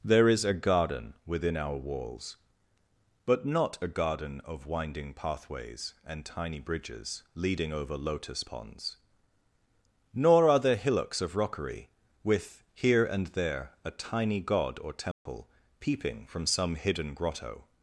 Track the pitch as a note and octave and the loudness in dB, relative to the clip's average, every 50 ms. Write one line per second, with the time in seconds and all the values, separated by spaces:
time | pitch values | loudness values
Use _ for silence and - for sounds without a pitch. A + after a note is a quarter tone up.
0 | - G#2+ A2 A2+ A#2 A2+ A2+ G#2+ G#2+ G2+ G2 E2+ - G2 F#2 F2 E2+ D2 C#2+ B1 | 4 6 8 8 10 8 6 6 4 0 0 2 2 4 4 4 4 2 -2 -6
1 | A1+ A1+ - _ _ D#2+ E2+ D#2+ E2 E2+ E2 D#2 D2+ D2 C#2+ C#2 C2+ C#2 C#2+ C2 | -8 -12 -16 _ _ -4 -2 0 0 0 0 0 -2 -4 -4 -6 -6 -6 -6 -6
2 | B1 A#1 A#1+ A1+ - - - _ _ _ _ _ _ _ _ _ _ _ _ _ | -6 -8 -10 -12 -12 -14 -14 _ _ _ _ _ _ _ _ _ _ _ _ _
3 | _ _ _ _ _ - B2 - - C#3 D3+ E3 D3+ - - - - E2+ D#2 - | _ _ _ _ _ 2 2 2 2 -2 0 0 0 0 -2 -6 -6 -4 -2 0
4 | E2 D#2+ D#2+ D2 D#2 C#2+ C#2 C#2 - - E2 D2 C2+ D2 E2 E2 D#2+ D#2 C#2+ D#2 | 0 0 0 -2 -6 -8 -8 -10 -10 -10 -12 -10 -6 -4 -4 -4 -4 -4 -6 -8
5 | C#2+ C#2+ C#2 - - D#2+ D2 C#2 - - D2 C2 A#1 A1+ A1+ A#1+ - - - _ | -10 -10 -12 -8 -6 -6 -6 -6 -8 -10 -10 -10 -10 -12 -12 -10 -10 -12 -12 _
6 | _ - D#2+ D#2 C#2+ - - F2 E2+ E2 D#2+ D2 - D#2+ E2 D#2+ - - A#1 A1 | _ -12 -12 -10 -10 -10 -8 -6 -6 -6 -6 -8 -6 -4 -6 -4 -6 -10 -14 -12
7 | A1 - - - _ _ _ E2 F2 F#2+ F#2+ E2 E2 D2+ D#2 D2+ C#2+ C2+ D2+ C#2 | -10 -10 -12 -12 _ _ _ -2 -2 0 0 0 -2 -4 -4 -6 -4 -6 -6 -6
8 | C#2+ D2+ D2+ D2 - - - - - - - A#1 A1 G#1+ - - - - - _ | -4 -4 -4 -4 -8 -8 -8 -8 -8 -8 -10 -12 -12 -14 -16 -12 -12 -12 -12 _
9 | _ _ _ _ _ _ _ _ _ _ _ _ _ _ _ _ _ _ _ _ | _ _ _ _ _ _ _ _ _ _ _ _ _ _ _ _ _ _ _ _
10 | _ _ - B2 C#3+ E3 E3+ E3+ E3 D#3 C#3+ C#3 B2 C3+ A#2+ G#2 - C#3 B2 F2+ | _ _ -4 4 6 8 8 10 8 8 6 6 6 4 2 4 2 2 2 2
11 | - - - - F#2 E2 E2 G2+ G#2+ - - - D2 B1+ A#1 G#1+ A1 _ _ _ | 0 -2 -4 -4 -4 -2 0 0 -2 0 -2 -8 -8 -8 -8 -10 -14 _ _ _
12 | _ _ _ _ - G#2 G#2+ G2 - - - - _ _ _ - - B2+ A#2+ A2+ | _ _ _ _ 2 2 2 2 2 -8 -18 -20 _ _ _ 0 4 4 6 6
13 | A#2 - G2 F#2+ F#2 E2 - F#2 F2 D#2+ C#2+ C2 C2 - _ _ _ D#2+ - - | 4 4 0 -2 -2 -2 -2 -2 -2 0 -2 -4 -6 -10 _ _ _ -10 -10 -10
14 | - - - A2+ A2+ G#2+ G#2 G2 E2+ - G#2 F#2+ C#2+ B1+ B1+ - - D2+ D2 - | -8 -4 -2 -2 0 0 0 -2 0 0 2 2 2 0 -4 -8 -10 -10 -10 -8
15 | - F#2 - _ _ - B1+ A1 A1 _ _ _ _ _ _ _ - D3 C#3+ - | -8 -8 -8 _ _ -12 -12 -12 -14 _ _ _ _ _ _ _ -2 -2 -2 -2
16 | - D2 A#1 - - - - F2 D#2+ - - - F#2 F2 E2 D#2 - G2+ E2+ D#2+ | -2 -6 -6 -6 -14 -8 -6 -4 -2 0 0 0 0 -2 -2 0 0 0 0 0
17 | D#2 D2 C#2 - E2+ E2 D#2 - - A#1 A1 - - _ _ _ | -4 -6 -4 -2 -4 -4 -4 -4 -10 -10 -12 -12 -18 _ _ _